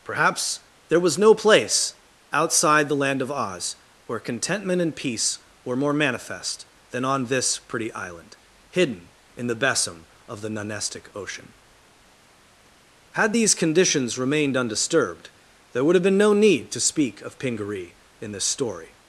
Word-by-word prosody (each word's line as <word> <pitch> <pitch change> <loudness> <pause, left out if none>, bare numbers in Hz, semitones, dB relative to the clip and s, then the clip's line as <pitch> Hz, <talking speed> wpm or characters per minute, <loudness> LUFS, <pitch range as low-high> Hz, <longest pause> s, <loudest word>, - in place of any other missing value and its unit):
Perhaps - - 0 0.3
there 160 - +4
was 175 -1 +1
no 215 +2 +8
place, 215 0 +4 0.4
outside 150 -1 +4
the 150 - -1
Land 135 -1 0
of 125 - -6
Oz, - - -5 0.3
where - - -7
contentment 180 - -3
and 160 -5 -2
peace 120 -7 -1 0.3
were 125 -1 -5
more 145 +2 0
manifest 145 -5 -3 0.2
than 125 +1 -5
on 135 -1 -1
this 130 0 +1
pretty 115 -2 -8
island, 85 -3 -13 0.3
hidden 155 - -1 0.3
in 125 - -8
the 120 -1 -3
besom 85 -6 0 0.2
of 115 -3 -13
the 110 - -7
Nonestic 105 -1 -7
Ocean. - - -12 1.6
Had 220 0 +1
these 225 -2 +5
conditions 155 - +2
remained 135 +1 0
undisturbed, 115 -5 -1 0.4
there 125 - -1
would 175 +5 +5
have 185 - +3
been 195 0 +4
no 210 0 +5
need 210 +1 +3
to - - -5
speak 305 -3 0
of - - -14
Pingaree 105 - -7 0.3
in - - -11
this - - -5
story. - - -3
135 Hz, 150 wpm, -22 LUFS, 115-180 Hz, 1.6 s, no